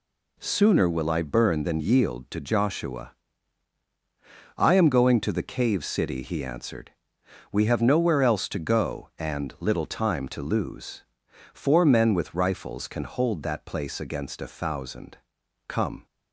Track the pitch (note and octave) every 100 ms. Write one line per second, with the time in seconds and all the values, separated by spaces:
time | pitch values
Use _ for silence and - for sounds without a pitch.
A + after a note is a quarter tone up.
0 | _ _ _ _ - - G#3+ D#3+ F2+ E2
1 | D#2 E2 D#2 A2+ A2+ D#2+ D2+ D#2+ D#2 C3
2 | F2 B1 B1+ E2 C#2+ G#2+ G#2 - C#2+ B1
3 | A#1 _ _ _ _ _ _ _ _ _
4 | _ _ _ - - - A2+ F#3+ E3 B2
5 | B2+ A#2+ G#2+ F2 - - A#2+ F#2+ - -
6 | D#2+ C2 B1+ E2 C2 A#1+ - B1 - _
7 | _ _ _ - _ G#2 G#2+ A#2 A#2 D#3
8 | E3+ D3 C3 G#2 - G2 E2 A2+ D#2 A1
9 | - _ D#2 D2 C#2 - F#2 F2 D2 -
10 | A2 E2 C2 - D2 G#2+ C#2+ G1+ - -
11 | _ _ _ - - - - D#3+ E3+ A#2+
12 | A2+ F#2 D#2+ E2+ F#2 F#2 C2 A#1+ - -
13 | C#2+ - B2+ F2+ D2+ D2+ - D#2+ C#2+ -
14 | C#2+ D2 C#2 - C#2 - E2 D2 C2 A1+
15 | G1+ - _ _ _ _ - A#2+ E2+ A1+
16 | _ _ _